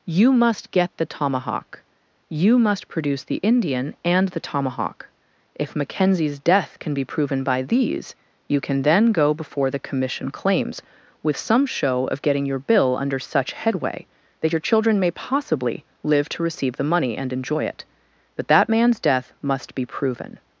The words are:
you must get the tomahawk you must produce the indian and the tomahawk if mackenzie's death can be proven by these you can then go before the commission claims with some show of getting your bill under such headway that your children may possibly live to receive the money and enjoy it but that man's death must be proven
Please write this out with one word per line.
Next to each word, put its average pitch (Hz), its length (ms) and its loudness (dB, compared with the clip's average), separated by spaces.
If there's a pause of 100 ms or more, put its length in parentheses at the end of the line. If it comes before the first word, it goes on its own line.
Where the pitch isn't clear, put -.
you 202 280 4
must 233 380 2
get 180 260 0
the 160 80 0
tomahawk 127 760 -4 (440)
you 180 300 4
must 214 300 0
produce 143 360 -2
the 143 140 -4
indian 165 680 0
and 180 260 2
the 175 100 -6
tomahawk 127 720 -4 (440)
if - 220 -6
mackenzie's 160 640 0
death 175 400 2
can 147 160 -4
be 135 100 -2
proven 135 380 -2
by 131 180 0
these 185 540 -2 (320)
you 143 140 2
can 139 200 0
then 185 300 4
go 151 240 2
before 147 340 -2
the 131 80 -4
commission 131 540 -4
claims 156 500 -2 (400)
with 151 160 0
some 254 300 2
show 131 400 -2
of 139 160 -6
getting 143 240 0
your 135 120 -2
bill 135 380 2
under 135 220 -2
such - 320 -2
headway - 560 -4 (320)
that 160 120 0
your 160 100 0
children 220 380 2
may 180 120 2
possibly 147 760 -4 (160)
live 147 280 2
to - 140 -4
receive 143 340 -2
the 139 60 -2
money 147 320 0
and 127 160 -4
enjoy 131 340 -2
it - 200 -8 (500)
but - 120 -6
that 175 220 4
man's 226 300 2
death 131 340 0 (100)
must 139 320 -2
be 127 100 -2
proven - 540 -6 (220)